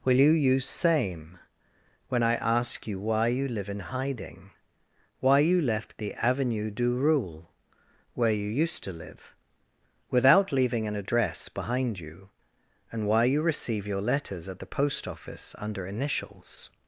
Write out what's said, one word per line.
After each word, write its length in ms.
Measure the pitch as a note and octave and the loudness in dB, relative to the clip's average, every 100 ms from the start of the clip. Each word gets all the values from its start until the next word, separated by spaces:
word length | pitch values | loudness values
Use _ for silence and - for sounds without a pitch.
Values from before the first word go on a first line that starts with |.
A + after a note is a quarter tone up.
Will 140 | C3+ B2+ | 4 6
you 140 | C#3+ | 6
use 360 | D#3+ C3+ C3 - | 6 4 2 2
same 680 | - E3+ D#3+ G2+ E2+ D#2+ F2 _ _ _ _ _ _ _ | 2 2 2 0 -4 -10 -18 _ _ _ _ _ _ _
when 140 | B2 | 0
I 100 | A#2 | 2
ask 520 | A#2+ A2+ A#2 B2+ - A2+ | 0 0 0 0 -6 -6
you 120 | F#2+ | -4
why 280 | G#2+ A2 A#2 | 0 2 2
you 200 | B2+ C3+ | 0 -2
live 220 | A2+ G2+ | -4 -4
in 100 | G2+ | -6
hiding, 720 | E2+ B2+ C#3 B2+ D#2 F2 F#2 _ _ _ _ _ _ _ | -6 -4 -4 -4 -8 -12 -20 _ _ _ _ _ _ _
why 200 | C3 C#3 | 4 6
you 220 | D#3 F3+ | 4 2
left 380 | C3+ G#2+ - - | 2 -2 -4 -8
the 160 | G#2 | -8
Avenue 560 | - A#2+ C3 B2+ A2 G#2+ | 0 0 2 0 0 -2
du 240 | G#2+ B2 | 0 0
Roule, 560 | B2 D3 D3+ F#2 D#2 E2+ _ _ _ _ _ _ | 2 2 2 0 -10 -16 _ _ _ _ _ _
where 160 | - A#2 | 0 2
you 180 | G#2+ G#2 | 2 0
used 340 | A#2 E3 - | 0 -2 -2
to 60 | - | -6
live, 440 | E2+ D#2+ - - _ _ _ _ _ _ _ _ | -8 -10 -16 -20 _ _ _ _ _ _ _ _
without 440 | B2+ C3 F3 F#3+ | 4 6 6 4
leaving 340 | C3+ B2+ A#2 G#2+ | 0 2 0 -2
an 80 | |
address 540 | G#2 G2 A#2+ F#2+ - - | -2 0 0 0 -4 -8
behind 500 | - F2 B2 B2+ F#2+ | -6 -2 0 -2 -4
you, 300 | D#2 F2 G2 _ _ _ _ _ _ | -8 -12 -18 _ _ _ _ _ _
and 160 | A#2 G#2 | -4 2
why 160 | A2 | 4
you 180 | A#2+ C#3+ | 4 2
receive 460 | D#3+ - - G#2+ G2 | 0 -2 -2 -2 -2
your 120 | G2 | -2
letters 480 | G#2+ C#3+ - F2+ F2 | 0 -2 -2 -8 -8
at 120 | F#2 | -10
the 60 | - | -6
post 420 | - C#3+ - - | -2 0 -2 -8
office 440 | E2 - - - - | -10 -10 -12 -12 -8
under 260 | G#2+ G2+ | -6 -4
initials?" 840 | F#2 G#2 C#3 - F#2+ F#2 - - - _ | -4 -4 -4 -4 -8 -14 -16 -14 -16 _